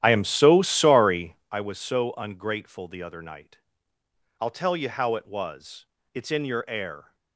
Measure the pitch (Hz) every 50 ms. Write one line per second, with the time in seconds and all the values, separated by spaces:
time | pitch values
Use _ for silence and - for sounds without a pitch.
0 | - 113 117 104 98 - - - 147 147 170 185 190 - - - - 151 139 123
1 | 107 101 90 85 87 80 - _ _ _ - 104 104 101 95 - - - 131 127
2 | 120 120 - - 107 107 101 90 101 110 107 107 - _ - - 92 85 92 90
3 | 87 85 82 85 82 82 78 73 73 _ _ _ _ _ _ _ _ _ _ _
4 | _ _ _ _ _ _ _ _ 113 117 - - 170 185 180 170 139 120 - -
5 | 127 120 113 107 - 98 101 104 95 82 73 67 - - - - _ _ _ _
6 | _ _ _ 127 113 - 156 151 147 131 120 117 - - 113 107 98 87 76 73
7 | - _ _ _ _ _ _